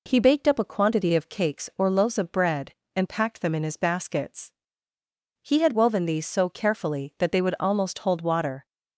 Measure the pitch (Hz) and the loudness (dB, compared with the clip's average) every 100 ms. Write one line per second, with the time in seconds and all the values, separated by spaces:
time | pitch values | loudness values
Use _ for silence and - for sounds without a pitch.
0 | - 254 240 285 294 277 202 - 208 226 | 2 4 6 4 2 0 -2 0 0 2
1 | 170 165 - - 165 143 - - 190 190 | 0 0 -2 -4 -4 -4 -12 -2 0 2
2 | 214 208 170 185 180 147 143 _ _ - | 0 -2 -4 0 0 -2 -8 _ _ -4
3 | 190 - 220 - 170 160 156 - 170 175 | -4 -2 -4 -2 -4 -2 -4 -2 -2 -2
4 | - - - - - _ _ _ _ _ | -4 -4 -6 -10 -14 _ _ _ _ _
5 | _ _ _ _ - 294 320 226 233 214 | _ _ _ _ 0 2 4 4 2 2
6 | 170 160 - - 180 - 214 220 160 143 | 0 -2 -2 0 -2 0 -2 -2 -4 -4
7 | 139 _ 170 185 185 175 190 202 190 - | -8 _ 0 2 0 0 0 0 -2 -2
8 | 196 175 165 165 151 131 _ _ _ | -2 0 0 0 -2 -6 _ _ _